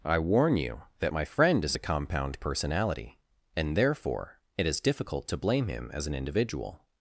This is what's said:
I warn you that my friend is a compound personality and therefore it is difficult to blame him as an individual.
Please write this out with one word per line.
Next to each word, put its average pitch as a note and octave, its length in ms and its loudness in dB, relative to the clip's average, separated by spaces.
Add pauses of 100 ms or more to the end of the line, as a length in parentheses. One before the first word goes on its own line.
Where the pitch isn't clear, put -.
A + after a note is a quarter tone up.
I E2 140 2
warn G#2+ 400 4
you A#1+ 240 -2 (180)
that E2 140 0
my D#2 140 -2
friend D3+ 400 4
is - 100 -2
a - 60 -4
compound C#2+ 600 -2
personality D2 760 -2 (400)
and D#2 180 0
therefore G2 640 0 (200)
it F2 80 0
is D#2 120 0
difficult - 500 -2
to D2+ 100 -2
blame A#2 300 0
him A#1+ 220 -6
as D2 160 -6
an D2 60 -2
individual. C#2 720 -2 (180)